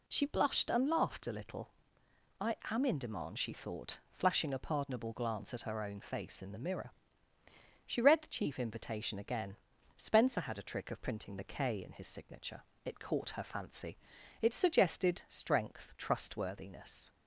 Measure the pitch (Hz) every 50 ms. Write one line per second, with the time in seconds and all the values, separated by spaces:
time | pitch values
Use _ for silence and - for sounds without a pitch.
0 | _ _ - - 285 285 - - 294 277 - - - - - 240 262 285 330 320
1 | 226 143 - - - 120 107 107 - - - 98 107 - _ _ _ _ _ _
2 | _ _ _ _ _ _ _ _ 196 226 - _ - - 208 240 269 269 185 139
3 | 131 107 107 90 76 80 98 - - - 110 - - 107 90 78 60 - - -
4 | _ _ _ - - 180 - - - 147 135 127 - - 160 143 143 - 127 113
5 | 117 113 113 - 120 117 110 110 101 - - 120 - 117 107 110 107 101 101 101
6 | - - - 113 95 - - - 95 98 98 104 127 175 185 139 - 123 _ _
7 | _ _ _ _ _ _ _ _ _ - - - - - _ _ _ - - -
8 | 226 277 320 320 - - - - 214 151 - - 123 113 104 110 - - 113 107
9 | 110 - 110 95 - - 123 113 101 101 107 - _ _ _ _ _ - _ -
10 | - - - 214 240 254 - - - - 110 101 - - - 101 - - 117 -
11 | - - 110 104 - - 98 95 98 - - - 139 127 110 98 - - - -
12 | - - - - - _ - - - - - - - _ _ _ _ - - -
13 | - - 156 143 - - - - 98 - - 104 95 - - - - 85 - -
14 | _ - - - - - - - - 233 - - - 349 - - 196 - - -
15 | - 180 175 - - _ - - - - 156 123 110 - - - - - - -
16 | - - 135 - - - - 113 98 90 101 - - 98 92 - - - - -
17 | - - _ _ _